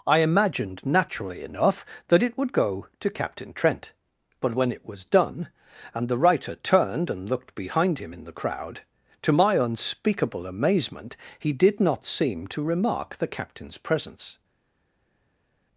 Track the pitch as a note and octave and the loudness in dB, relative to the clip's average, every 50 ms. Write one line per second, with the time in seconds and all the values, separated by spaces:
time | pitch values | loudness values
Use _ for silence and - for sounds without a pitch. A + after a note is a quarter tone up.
0 | _ B2+ D3 D#3+ D#3+ D#3+ E3 G3 G#3+ F#3+ - - A2+ F#2 F#2+ - - B2+ D3+ F#3 | _ 2 4 4 4 4 4 2 2 2 0 -2 -6 -6 -6 -6 -2 2 2 2
1 | F3 - - - G#2+ F#2+ F2+ D#2+ C#2+ D2 D2+ F#2 B2 F#3+ - - - - - - | 2 2 -6 -8 -8 -8 -6 -8 -10 -8 -2 2 2 2 2 0 -12 -18 -20 -20
2 | _ - E3+ F3+ A3+ A#3+ - - C#4 B3+ - D#3+ A#2+ G#2 F#2+ G2 - - _ _ | _ 4 4 4 4 2 0 -2 -4 0 2 0 0 2 0 -4 -8 -12 _ _
3 | - G3+ - - - - _ - - - D2 - - D#3+ B2+ - - - _ _ | -6 -6 -4 -2 -6 -6 _ -12 -14 -12 -4 2 2 2 2 0 -10 -20 _ _
4 | _ _ _ _ _ _ _ _ - B2 A2+ B2 B2+ B2 A2+ - _ - G2+ F#2+ | _ _ _ _ _ _ _ _ -2 -2 0 2 0 0 0 -4 _ -14 -14 -14
5 | - _ - F#3+ D#3+ D2 - D3+ F3 - _ _ _ _ - - - - - A#2 | -2 _ 4 4 4 4 -4 -10 -10 -10 _ _ _ _ -20 -20 -20 -10 -4 -4
6 | A#2+ A#2+ B2+ B2 D3 F3 F3+ C3+ - - E2+ - - - F#3 F#3 C3+ F#2+ G2+ C#3 | -2 0 0 4 4 4 4 2 -4 -8 -10 -10 0 4 4 4 4 2 -2 -4
7 | F3 D3+ G#2+ F#2 F#2 G#2 B2+ B2 - - _ G#2+ F#2+ F2+ - D#3+ F3 F#3+ D#3+ - | -2 -2 -4 -6 -4 -4 -4 -4 -6 -12 _ -10 -8 -2 0 0 2 2 0 -2
8 | G2 E2 D#2+ E2+ D#2 E2+ E2 - - A2+ C#2 C2+ D#2 E2+ A#2 - _ _ _ _ | -6 -12 -12 -12 -14 -14 -12 -6 -4 -4 -4 -4 -8 -10 -12 -14 _ _ _ _
9 | _ _ _ _ - - D3 D#3 F#3 G#3+ G#3 D#3 B2 A#2 A2+ - - - - _ | _ _ _ _ 0 2 4 4 4 4 4 2 2 0 -2 -4 -4 -6 -8 _
10 | _ G#3+ G3+ - C#3 A2+ - F#2 F2 F#2 F#2 G2 B2+ E3+ G3+ F3+ A#2+ - - D2 | _ 0 2 2 -2 -2 -2 -8 -8 -8 -4 0 2 2 2 2 0 -2 -8 -12
11 | F2+ A#2+ - _ - - - _ - D3+ C#3 B2+ F3+ G3+ G3+ - G#3 E3 C3 - | -14 -14 -16 _ -20 -20 -20 _ -4 -4 2 4 4 4 6 4 2 2 2 0
12 | - - - - E3 C3 F#2+ E2+ F2+ - - D3+ D3 D#3+ E3+ F3 G3+ A#3 - C#2 | -4 -8 -2 0 0 0 0 -4 -8 -8 -6 -4 -2 -2 0 0 0 0 -2 -2
13 | D2 _ - _ - - - - - _ _ - - C#2+ - - _ - D#3+ D3+ | -6 _ -6 _ -6 -6 -4 -8 -8 _ _ -16 -16 -16 -16 -16 _ 0 0 0
14 | - - F2 - - - - _ _ _ _ _ _ _ _ _ _ _ _ _ | 0 -8 -14 -16 -18 -20 -20 _ _ _ _ _ _ _ _ _ _ _ _ _
15 | _ _ _ _ _ _ _ _ _ _ _ _ _ _ _ | _ _ _ _ _ _ _ _ _ _ _ _ _ _ _